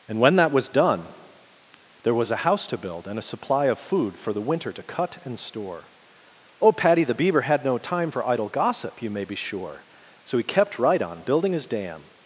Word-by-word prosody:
And 110 0 -5
when 130 +8 +7
that 165 -4 +6
was 135 -3 +2
done - - +3 1.0
there 115 - +2
was 115 -1 0
a 115 - 0
house 200 +5 +2
to - - -5
build 85 -2 -10
and 105 +3 -6
a - - -6
supply 140 +1 -1
of - - +2
food 105 - -2
for 110 - -5
the 105 - -4
winter 160 +8 -3
to - - -13
cut 175 +1 -5
and 125 -4 -9
store. 105 -4 -10 0.7
Oh, 220 - +8
Paddy 170 -4 +4
the - - 0
Beaver 180 +6 +3
had 145 -2 +1
no 130 -2 +2
time 170 +5 -2
for 155 - -4
idle 115 -4 0
gossip, 240 - -2
you 115 - -5
may 100 -1 -5
be 100 - -9
sure! - - -7 0.4
So - - -3
he 115 - +1
kept 205 - +1
right 180 - +3
on 85 -1 -7
building 160 +8 +1
his 155 -6 -2
dam. 90 -9 -7
130 Hz, 220 wpm, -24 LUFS, 105-170 Hz, 1.0 s, Oh